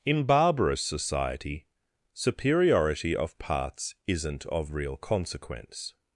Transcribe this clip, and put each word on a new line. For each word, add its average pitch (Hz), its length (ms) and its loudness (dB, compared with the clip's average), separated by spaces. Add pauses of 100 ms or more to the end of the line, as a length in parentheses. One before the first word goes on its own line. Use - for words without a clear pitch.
'In 147 220 2
barbarous 139 560 4
society, 71 840 -4 (460)
superiority 117 1000 2
of - 220 -4
parts - 580 -4 (120)
isn't 78 400 -2
of 76 240 -2
real 71 260 -4
consequence. - 960 -6 (220)